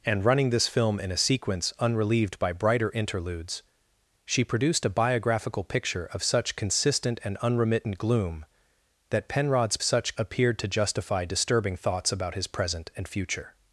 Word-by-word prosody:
And 105 -3 0
running 130 +2 +5
this 120 -1 +4
film 110 -5 +1
in 95 -1 -5
a 90 - -6
sequence 105 -10 +2
unrelieved 110 -3 +1
by 90 - 0
brighter 110 +4 +2
interludes, 90 -6 -5 0.6
she 125 - +2
produced 140 +8 +1
a - - +2
biographical 115 0 0
picture - - -3
of - - -7
such - - +2
consistent 120 +3 +1
and 100 -1 -5
unremittent 115 -3 +1
gloom 100 -9 -1 0.7
that - - 0
Penrod's 130 -8 +2
such 120 -1 +2
appeared 120 +2 +1
to 105 - -2
justify 100 -2 -1
disturbing 95 +2 +1
thoughts 90 0 0
about 90 -2 -4
his 95 -1 -3
present 85 -4 -4
and 95 - -8
future. 95 +1 -5
110 Hz, 155 wpm, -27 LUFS, 95-120 Hz, 0.7 s, running